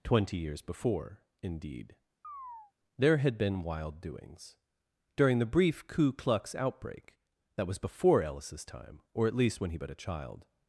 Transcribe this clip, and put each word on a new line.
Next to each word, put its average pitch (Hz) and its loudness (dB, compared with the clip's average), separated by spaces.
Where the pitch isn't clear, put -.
Twenty 101 2
years 78 -6
before, 95 -4
indeed, 78 -8
there 147 4
had 131 0
been 98 0
wild 78 -6
doings, - -14
during 127 6
the 117 2
brief 160 2
Ku 143 4
Klux - 0
outbreak, - -6
that 95 -2
was 95 -4
before 123 4
Ellis's 73 -8
time, - -16
or 113 2
at 110 0
least 123 2
when 90 -2
he 82 -6
but 78 -8
a 73 -10
child. 71 -8